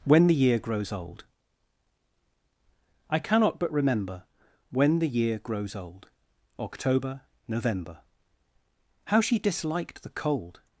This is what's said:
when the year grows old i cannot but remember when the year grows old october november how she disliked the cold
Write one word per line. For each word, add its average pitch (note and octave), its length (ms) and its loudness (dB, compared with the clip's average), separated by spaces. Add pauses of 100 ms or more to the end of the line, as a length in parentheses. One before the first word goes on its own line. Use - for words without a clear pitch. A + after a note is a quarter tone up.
when D#3 220 8
the F3 100 6
year B2+ 220 4
grows G#2+ 340 -4
old F2+ 340 -10 (1800)
i D#3+ 120 0
cannot A3 400 2
but E3+ 120 -2
remember A2+ 520 0 (480)
when C#3+ 260 4
the E3 100 0
year A#2 300 0
grows G#2 380 -6
old F#2 320 -12 (500)
october C3+ 640 -4 (260)
november G2+ 520 -4 (1040)
how G#3+ 160 2
she G#3+ 160 0
disliked E3+ 640 -4
the - 80 -14
cold A2+ 520 -4 (200)